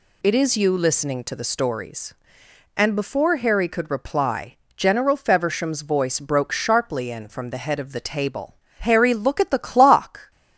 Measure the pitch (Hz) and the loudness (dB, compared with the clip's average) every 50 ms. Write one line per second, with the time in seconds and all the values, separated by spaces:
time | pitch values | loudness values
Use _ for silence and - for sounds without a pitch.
0 | _ _ _ _ - 196 208 254 277 254 - 214 202 190 185 180 170 165 - - | _ _ _ _ -2 0 2 2 2 0 0 0 0 0 0 2 0 0 0 0
1 | - 143 131 127 120 - 123 120 117 - - - 135 123 113 110 95 - - - | -4 -4 -6 -6 -6 -10 -10 -8 -8 -8 -4 -2 -2 -2 -2 -6 -8 -12 -14 -14
2 | - - - _ _ _ _ _ - _ - _ _ _ _ - 208 220 208 202 | -16 -16 -18 _ _ _ _ _ -20 _ -20 _ _ _ _ 0 0 0 0 -4
3 | 196 - - 277 302 339 349 262 226 240 214 202 185 170 - 180 156 151 147 131 | -6 -4 -2 0 2 2 0 0 0 0 0 0 0 -2 -4 -8 -6 -4 -6 -6
4 | _ - - 147 139 123 110 95 71 - _ _ _ _ _ - - 190 196 240 | _ -4 -2 -2 0 0 -2 -4 -8 -12 _ _ _ _ _ 0 0 2 2 2
5 | 262 277 285 277 _ - 190 175 170 165 165 - 175 160 156 147 151 147 151 143 | 2 0 0 0 _ 2 2 2 2 -2 -4 -4 -6 -6 -6 -8 -4 -2 0 0
6 | 131 131 - - 147 139 151 143 139 - - - - - 220 233 233 - 156 135 | 0 0 -4 -8 -4 0 0 0 0 0 -4 -6 0 2 2 2 2 0 -6 -6
7 | 127 120 117 113 107 - - 135 123 123 123 127 123 151 147 143 131 135 135 120 | -6 -6 -8 -10 -12 -10 -10 -10 -8 -8 -8 -8 -4 -4 -4 -4 -6 -8 -8 -10
8 | _ - - 147 139 139 127 110 90 - _ _ _ _ _ _ - 233 226 220 | _ -6 -6 -4 -4 -4 -4 -6 -12 -12 _ _ _ _ _ _ 0 2 4 4
9 | 240 247 240 214 202 262 285 - 392 - - - - - - 247 262 285 226 - | 6 4 2 2 0 -2 0 0 0 0 0 -4 -4 0 6 6 8 8 8 6
10 | - - - - - _ _ _ _ _ _ | 4 -6 -20 -20 -20 _ _ _ _ _ _